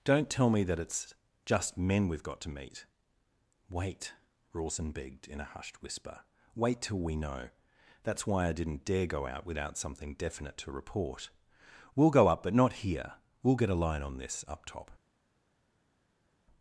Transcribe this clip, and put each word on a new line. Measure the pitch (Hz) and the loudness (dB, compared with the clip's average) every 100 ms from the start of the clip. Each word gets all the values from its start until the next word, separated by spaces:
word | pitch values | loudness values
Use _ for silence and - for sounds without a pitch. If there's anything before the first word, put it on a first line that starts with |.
Don't | - 143 - | 4 2 2
tell | - 123 | 2 4
me | 107 | 4
that | 92 82 | 2 0
it's | 82 - - - _ _ | -2 -6 -8 -18 _ _
just | - 107 - - | 0 0 0 -2
men | 90 98 95 | 2 4 2
we've | 78 | -2
got | - 69 | -6 -10
to | - | -10
meet," | 71 65 - - _ _ _ _ _ _ _ _ | -10 -12 -16 -20 _ _ _ _ _ _ _ _
"Wait," | 90 95 - - - _ _ _ | -4 -4 -6 -14 -16 _ _ _
Rawson | 85 80 - 80 | -6 -4 -4 -6
begged | 71 67 65 - | -6 -10 -14 -14
in | 73 | -12
a | 71 | -10
hushed | - - - | -12 -14 -14
whisper. | - - - - - _ _ | -12 -10 -12 -16 -20 _ _
"Wait | 110 117 123 | 0 0 0
till | - 98 | -2 -2
we | 85 | 0
know. | 78 76 67 62 _ _ _ - - | -2 -4 -6 -10 _ _ _ -20 -8
That's | - 107 | -6 -4
why | - 95 87 | 0 2 2
I | |
didn't | 80 80 73 | 0 -2 -4
dare | - 95 | 0 0
go | 87 76 67 | 2 -2 -4
out | 65 | -6
without | - 76 73 - | -6 -4 -4 -6
something | - 65 73 | -8 -8 -10
definite | 71 85 - 71 - | -6 -6 -6 -12 -10
to | - | -10
report. | 67 - 107 78 62 - _ _ _ - - - | -10 -6 -4 -4 -6 -14 _ _ _ -20 -20 -6
We'll | - 156 | 4 8
go | 139 95 | 10 8
up, | 82 | 6
but | 92 | 4
not | 117 127 - | 6 4 2
here. | 98 76 64 - _ _ | -2 -2 -6 -14 _ _
We'll | 127 127 | 2 4
get | 110 | 4
a | 87 | 2
line | 82 76 | 2 0
on | 71 65 | -4 -8
this | 64 - - | -10 -10 -10
up | 73 | -12
top." | - - - - _ _ _ _ _ _ _ _ _ _ _ _ _ _ _ _ | -12 -14 -16 -20 _ _ _ _ _ _ _ _ _ _ _ _ _ _ _ _